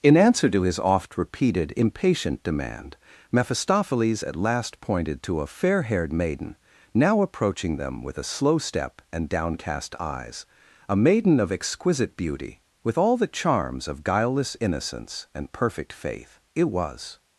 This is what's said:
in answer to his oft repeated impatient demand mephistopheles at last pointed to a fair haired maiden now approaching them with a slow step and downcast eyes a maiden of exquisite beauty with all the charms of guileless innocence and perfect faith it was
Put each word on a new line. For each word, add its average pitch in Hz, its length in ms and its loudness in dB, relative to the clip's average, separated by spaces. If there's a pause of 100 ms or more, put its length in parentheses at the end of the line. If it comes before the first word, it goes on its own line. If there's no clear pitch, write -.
in 147 140 10
answer 196 320 6
to 95 140 4
his 92 160 0
oft 95 360 0
repeated 87 640 0
impatient 117 640 0
demand 69 560 -6 (340)
mephistopheles 123 920 0
at - 140 -8
last 113 440 -2
pointed 80 420 -2
to 80 200 -2
a 73 40 -4
fair 185 360 0
haired 87 320 -2
maiden 82 420 -2 (380)
now 190 260 4
approaching 98 560 -2
them 65 260 -6
with 65 160 -8
a 76 60 -8
slow 151 340 0
step - 440 -6 (100)
and 82 180 -4
downcast 80 680 -4
eyes 65 460 -8 (420)
a 101 80 0
maiden 170 420 6
of 98 140 2
exquisite 127 640 -2
beauty 71 460 -6 (200)
with 117 160 0
all 233 200 4
the 220 100 0
charms 71 600 -2
of 73 140 -8
guileless 120 580 0
innocence 67 760 -4
and 73 160 -8
perfect - 400 -4
faith - 480 -10 (160)
it 160 140 2
was 85 500 -6 (180)